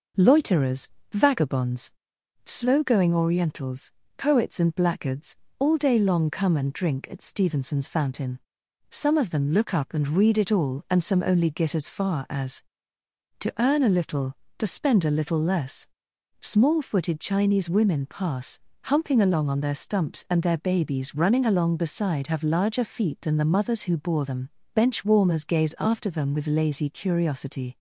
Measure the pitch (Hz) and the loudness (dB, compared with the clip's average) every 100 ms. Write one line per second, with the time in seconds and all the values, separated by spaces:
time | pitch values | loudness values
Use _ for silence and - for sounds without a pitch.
0 | _ - 185 302 - 170 135 131 - - | _ 2 6 4 4 0 2 -2 -8 -12
1 | - 202 285 262 135 131 123 123 - _ | -8 0 0 2 0 0 -2 -4 -8 _
2 | _ _ _ _ - - 247 277 285 214 | _ _ _ _ -4 -2 2 2 2 2
3 | 175 170 165 175 165 - 135 131 - _ | 4 2 2 0 -2 -4 -6 -6 -10 _
4 | _ - 277 277 - - 170 - 175 165 | _ -4 0 2 0 0 0 2 0 0
5 | 135 131 - - - _ 285 320 285 233 | -4 -6 -8 -16 -20 _ 0 2 2 2
6 | 202 170 156 - 190 156 135 - 175 131 | 2 2 0 0 0 2 0 -2 -2 -2
7 | - - - - 185 143 131 143 143 165 | -6 -10 -8 -2 0 0 -2 -4 -2 -2
8 | 139 - 131 127 _ _ _ _ _ - | -2 -4 -8 -8 _ _ _ _ _ -2
9 | 294 311 202 151 139 170 226 165 139 156 | 0 2 0 0 2 0 0 -2 -2 -2
10 | 143 165 214 214 196 208 139 131 - 185 | 0 2 4 2 2 0 0 -4 0 0
11 | - 180 185 180 170 156 160 160 - - | 2 0 2 2 0 0 -2 -2 -4 -4
12 | 196 156 - 143 131 - _ _ _ _ | -2 -2 -4 -6 -4 -8 _ _ _ _
13 | _ _ _ _ - - 254 294 247 180 | _ _ _ _ -6 0 0 2 2 2
14 | 170 143 131 - - _ 214 - 285 220 | 0 -4 -4 -6 -20 _ -2 0 2 2
15 | 156 147 151 160 160 190 135 - - _ | 2 0 0 0 0 0 -2 -8 -12 _
16 | _ _ _ _ - 208 269 320 - 202 | _ _ _ _ 0 2 4 2 0 -2
17 | 165 156 - 196 202 196 175 190 214 147 | -2 -4 -2 0 2 2 0 0 2 0
18 | 135 - 185 131 - - - - - 294 | -4 -4 -4 -4 -6 -10 -16 -20 -2 -2
19 | - 254 196 170 147 139 143 143 - 202 | 2 2 4 2 0 0 -2 -4 -2 -2
20 | 156 - - 175 170 165 185 185 156 135 | -2 -6 -2 0 0 -2 0 -2 0 -2
21 | 131 143 180 254 247 185 170 165 165 - | -4 0 2 2 2 2 0 0 -2 -2
22 | 202 151 139 160 151 165 208 254 233 - | -2 -2 -2 -2 0 0 0 -2 -4 -2
23 | 190 - 156 151 151 185 208 233 - 165 | -4 -2 -2 0 2 0 0 -4 -2 -2
24 | 175 160 135 127 131 - - - 247 - | -2 -2 -2 -6 -8 -14 -4 0 0 0
25 | 202 214 185 160 - 160 156 - 220 226 | 2 4 4 0 0 0 0 0 -2 -2
26 | 202 156 143 147 151 151 156 147 147 - | -4 -2 -2 -2 0 0 0 -2 -4 -4
27 | 190 170 170 135 135 139 123 - | -2 0 0 -2 -6 -6 -8 -8